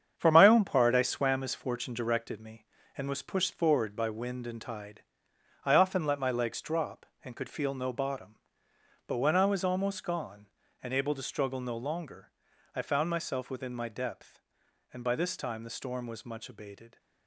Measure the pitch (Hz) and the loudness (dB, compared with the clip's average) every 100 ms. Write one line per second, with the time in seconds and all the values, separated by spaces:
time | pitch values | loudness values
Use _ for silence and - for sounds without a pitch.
0 | _ _ 165 160 202 233 196 139 120 127 | _ _ 8 10 10 8 4 4 6 4
1 | 127 - 135 135 131 - 131 120 - 117 | 2 0 0 0 -2 -6 -4 -4 -4 -4
2 | 117 117 - 107 110 110 _ _ _ - | 0 -2 -2 -12 -12 -18 _ _ _ -8
3 | 139 139 - 190 185 - 165 143 110 104 | -6 -6 -4 -2 -2 0 2 2 0 -2
4 | 113 110 120 123 120 113 - 107 104 104 | -4 -2 -6 -6 -8 -8 -8 -10 -12 -18
5 | _ _ _ _ _ _ 139 147 185 185 | _ _ _ _ _ _ 4 4 6 2
6 | 151 143 131 120 117 - - 165 180 110 | 0 0 0 0 -2 -4 -4 -2 -2 -6
7 | - _ 131 120 127 - 139 135 131 123 | -20 _ -14 -10 -10 -4 -4 -2 -4 -2
8 | 135 139 95 - _ _ _ _ _ _ | -4 -4 -10 -20 _ _ _ _ _ _
9 | - 123 143 175 196 196 185 185 196 190 | -4 0 2 4 2 2 0 0 -2 -4
10 | - 170 107 104 104 _ _ _ 123 131 | -4 -4 -6 -14 -20 _ _ _ -4 -2
11 | 135 135 - - 135 131 123 117 127 170 | -2 -4 -4 -2 -2 -2 -6 -4 -4 -6
12 | 151 92 - _ _ _ _ 135 - 143 | -8 -14 -20 _ _ _ _ -8 0 0
13 | 170 170 - 131 - 127 127 123 117 110 | 0 -2 -2 -6 -4 -8 -6 -6 -6 -4
14 | 127 98 - _ _ _ _ _ _ 127 | -6 -6 -18 _ _ _ _ _ _ -6
15 | 120 127 175 - 131 113 113 - 131 127 | -2 0 -2 -2 -6 -6 -8 -8 -6 -4
16 | 120 113 120 113 - 107 104 101 117 _ | -6 -8 -8 -10 -10 -14 -14 -14 -18 _
17 | _ _ | _ _